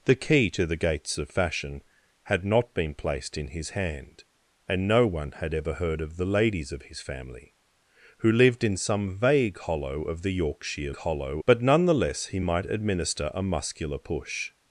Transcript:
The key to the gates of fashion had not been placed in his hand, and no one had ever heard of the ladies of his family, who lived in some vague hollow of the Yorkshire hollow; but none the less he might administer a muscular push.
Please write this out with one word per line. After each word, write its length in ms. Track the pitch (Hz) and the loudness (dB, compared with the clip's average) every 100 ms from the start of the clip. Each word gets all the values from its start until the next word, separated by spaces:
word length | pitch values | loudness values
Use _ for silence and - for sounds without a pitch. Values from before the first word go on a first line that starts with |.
The 100 | - | 4
key 340 | 127 - 151 104 | 2 4 4 4
to 140 | - | 0
the 120 | 82 82 | -2 0
gates 400 | 85 76 - - | 0 0 -4 -6
of 120 | 73 | -2
fashion 540 | - 85 - 71 69 _ _ _ _ | 0 0 -2 -8 -10 _ _ _ _
had 200 | - 98 | -4 -2
not 300 | 98 110 120 | 4 2 2
been 200 | - 80 | -4 -4
placed 440 | 73 82 71 - 80 | -4 -4 -4 -6 -8
in 120 | 69 | -6
his 220 | 80 80 | -6 -6
hand, 520 | 101 90 71 65 - _ _ _ _ - | -4 -4 -6 -14 -20 _ _ _ _ -4
and 200 | 92 98 | 0 4
no 180 | 113 | 4
one 280 | 120 80 73 | 4 0 -6
had 200 | - 82 | -6 -4
ever 220 | 80 80 | -4 -4
heard 260 | 76 87 80 | -2 -2 -2
of 160 | 78 82 | -6 -4
the 80 | |
ladies 460 | 92 101 113 95 69 | 0 2 2 0 -6
of 120 | 71 | -10
his 180 | - 78 | -12 -14
family, 540 | - 65 65 60 - _ _ _ _ _ - _ | -10 -10 -10 -14 -18 _ _ _ _ _ -20 _
who 120 | 113 | 2
lived 320 | 117 127 120 | 6 6 6
in 140 | 110 95 | -2 0
some 400 | - 101 101 95 | 0 0 -2 0
vague 400 | 123 147 113 - | 2 4 0 -4
hollow 440 | - 80 69 71 | -4 -2 -2 -4
of 180 | 78 82 | -4 -2
the 100 | 95 | -2
Yorkshire 600 | 92 78 69 - - 71 67 | 0 0 -2 -10 -6 -8 -4
hollow; 440 | 85 76 67 76 - | -4 -2 -4 0 4
but 160 | 117 | 4
none 240 | 123 156 180 | 6 4 6
the 80 | |
less 320 | 151 78 - - | 4 2 -2 -4
he 140 | 98 | -2
might 280 | 92 85 - | 2 0 0
administer 640 | 107 107 92 78 - 76 | -2 0 0 -2 -4 -4
a 80 | 92 | -2
muscular 560 | 95 80 - - 80 67 | 0 -2 -4 -6 -6 -6
push. 540 | - 78 - - - _ _ | -4 -6 -4 -8 -8 _ _